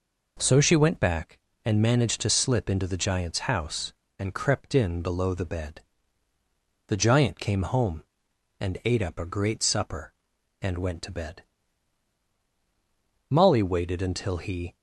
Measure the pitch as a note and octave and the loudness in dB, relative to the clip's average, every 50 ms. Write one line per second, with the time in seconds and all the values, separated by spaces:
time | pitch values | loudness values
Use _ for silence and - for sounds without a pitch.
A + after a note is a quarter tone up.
0 | _ _ _ _ _ _ _ - - - C3 C#3+ C#3+ - F3 D3+ D3+ D#3 - - | _ _ _ _ _ _ _ -4 2 4 4 4 6 6 4 4 4 4 2 2
1 | - F#2 E2+ D#2+ D#2+ _ - _ _ _ _ _ _ A#2 G#2+ G#2 G#2+ A2+ A#2+ B2 | 0 0 0 -2 -6 _ -18 _ _ _ _ _ _ 0 2 4 4 4 4 2
2 | A#2+ G#2+ - - - G#2+ - - - - B2+ G2+ - - G2 F#2+ F#2 F2 F#2+ F#2 | 2 0 -2 -2 -2 0 0 0 2 2 0 0 0 0 -2 -2 -2 -2 -4 -2
3 | - G2+ F#2 F2+ F2 E2+ - - - - C3 F2+ D#2 D#2 - - - - _ _ | -2 -2 -2 -2 -2 -4 -6 -4 -2 -2 -2 -2 -2 -6 -8 -8 -8 -10 _ _
4 | _ _ _ - G2 F#2+ - - - - C3 - - _ - C#3 G#2+ F2 F2 F2 | _ _ _ -8 -8 -8 -6 -4 0 0 0 0 -2 _ 0 2 2 2 -2 -2
5 | E2 F2+ F2 F2+ F#2 F#2 F#2 F2 F2+ D#2 F2 E2 D#2 D2+ - - _ _ _ _ | -4 -4 -2 0 0 -2 0 -2 -4 -6 -6 -8 -8 -10 -14 -18 _ _ _ _
6 | _ _ _ _ _ _ _ _ _ _ _ _ _ _ _ _ _ _ A2 G2+ | _ _ _ _ _ _ _ _ _ _ _ _ _ _ _ _ _ _ -2 0
7 | - A2+ B2 D3+ D3 G#2 E2+ - - - G2+ F#2+ F#2 E2+ - B2+ B2 G2+ D#2+ D#2 | 2 4 4 4 4 2 0 -4 -4 -2 0 0 0 0 0 0 0 -2 -4 -6
8 | - _ _ _ _ _ _ _ _ _ _ _ G#2 G2 F2+ - _ A2+ A#2+ A2+ | -12 _ _ _ _ _ _ _ _ _ _ _ -6 -6 -6 -4 _ 0 0 0
9 | F#2+ E2 - - E2+ E2+ - G2+ G2 A2 A2 - - - - G#2+ F#2 _ - - | 0 -4 -6 -8 -10 -6 -4 -2 -2 -2 -2 -2 -2 0 0 -2 -2 _ -8 -12
10 | - - _ _ _ _ _ _ _ _ _ _ - G2 F2+ E2+ F2+ F2+ F2 E2+ | -12 -14 _ _ _ _ _ _ _ _ _ _ -6 -4 -4 -2 -4 -4 -4 -6
11 | - - F2 E2+ D#2+ D#2 F2+ - _ _ _ _ _ _ _ _ _ _ _ _ | -10 -10 -8 -8 -10 -10 -12 -18 _ _ _ _ _ _ _ _ _ _ _ _
12 | _ _ _ _ _ _ _ _ _ _ _ _ _ _ _ _ _ _ _ _ | _ _ _ _ _ _ _ _ _ _ _ _ _ _ _ _ _ _ _ _
13 | _ _ _ _ _ _ C3 D#3 F#3+ G3 D3+ A2+ G2+ F2 F2+ F2 F2+ E2+ F2+ E2+ | _ _ _ _ _ _ 4 6 6 6 6 6 4 2 0 0 0 -2 -2 -2
14 | F#2+ F#2 F2+ - - G2 F#2 E2+ - - F#2 F2 F2 F2 _ _ | -2 -2 -4 -4 -4 -4 -4 -4 -6 -6 -6 -6 -8 -10 _ _